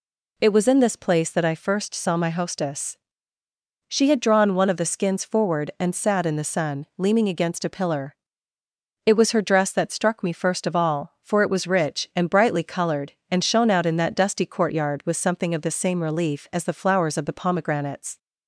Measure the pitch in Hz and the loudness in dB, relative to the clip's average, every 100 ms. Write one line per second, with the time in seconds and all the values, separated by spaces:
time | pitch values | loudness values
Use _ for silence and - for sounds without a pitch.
0 | _ _ _ _ 214 208 208 269 240 - | _ _ _ _ 4 4 4 4 4 0
1 | - 170 165 - 165 160 - 202 - - | 0 2 2 0 0 -2 -2 -4 -4 -6
2 | - 170 170 165 175 - 147 - - - | -2 0 -2 -2 -6 -4 -6 -6 -10 -12
3 | _ _ _ _ _ _ _ _ _ - | _ _ _ _ _ _ _ _ _ 0
4 | 277 294 233 214 208 185 190 175 170 - | 2 2 4 4 4 2 2 0 -2 -2
5 | 196 190 - 220 208 151 147 _ 180 - | -2 -2 -2 0 0 0 -4 _ -4 0
6 | 214 196 170 151 151 180 156 139 147 - | -2 0 0 -2 -4 -4 -4 -6 -10 -4
7 | 190 226 208 165 170 - 160 - 180 151 | 0 2 0 0 -4 -2 -8 -4 -4 -2
8 | 139 _ _ _ _ _ _ _ _ _ | -6 _ _ _ _ _ _ _ _ _
9 | - 214 226 226 190 190 190 - 165 - | 2 4 4 2 2 2 2 -2 -4 0
10 | 220 220 180 165 185 180 175 170 170 147 | -2 0 -4 -2 -2 -2 -2 0 0 -2
11 | 151 _ - 208 208 190 170 185 143 - | -6 _ -2 0 2 0 0 0 0 -4
12 | - - 175 196 233 175 160 - 170 147 | -6 -4 2 2 2 0 -4 -4 -2 -2
13 | 143 _ _ 185 - 226 233 185 170 165 | -6 _ _ -2 2 2 4 2 2 0
14 | 165 - 196 - 175 - 170 160 147 143 | -2 0 -2 -2 -6 -2 -2 0 -2 -4
15 | - 160 185 180 175 165 160 - 190 180 | -4 -2 -2 -2 -4 -2 -4 -2 -2 -2
16 | 160 156 165 143 - 175 - 165 190 190 | -2 -2 -2 -4 -6 -6 -6 -2 0 2
17 | 160 156 147 - 185 180 160 147 143 - | 0 -2 -6 -4 -2 -2 -2 -4 -4 -8
18 | - - _ _ | -14 -16 _ _